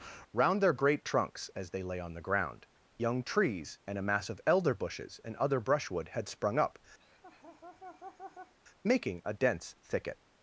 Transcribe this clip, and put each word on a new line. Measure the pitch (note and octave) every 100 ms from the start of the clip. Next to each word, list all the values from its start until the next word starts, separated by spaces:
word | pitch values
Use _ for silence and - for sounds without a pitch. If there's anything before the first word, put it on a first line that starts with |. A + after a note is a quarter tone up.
| - - -
Round | A2 C#3+ G3+
their | F#3+
great | B2+ C#3 D3
trunks | - C3 F#2+ - -
as | G#2+ F2+
they | F#2+
lay | F#2 F2+
on | F2
the | E2
ground, | E2+ G2 D#2+ A1+ - _ _ -
young | A#2 B2+
trees | B2+ G#3 F3 F#2 D2 -
and | - G2+
a | G2+
mass | G2+ -
of | G2+ -
elder | F#3 E3
bushes | A#2 F2 - - -
and | A2+
other | A2 C#3 C3+
brushwood | A2 C#3+ - F2 D#2+
had | - G2+
sprung | - G#2 B2
up, | B2 - - - _ _ F#4 - D#4 D#4 E4+ F4 F#4 - F#4 - F#4+ - F4+ _ - _
making | G3 B3+ - F2
a | -
dense | G#2+ B2+ F2 - -
thicket. | - F2+ - - _ _